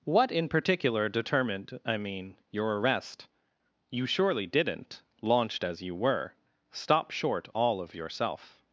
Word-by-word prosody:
"What 255 0 +5
in 165 -1 0
particular 140 - +2
determined, 115 0 -1
I 115 -1 +1
mean, 95 -2 -8
your 105 0 -1
arrest? - - 0 0.6
You 125 +1 -2
surely 190 - +2
didn't - - -1 0.2
launched 115 0 +2
as 85 -1 -4
you 90 -1 -6
were 125 +10 0 0.4
stop - - +2
short - - -2
all 115 -3 +2
of 85 - -12
yourself." 80 -1 -6
110 Hz, 140 wpm, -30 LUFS, 95-130 Hz, 0.6 s, What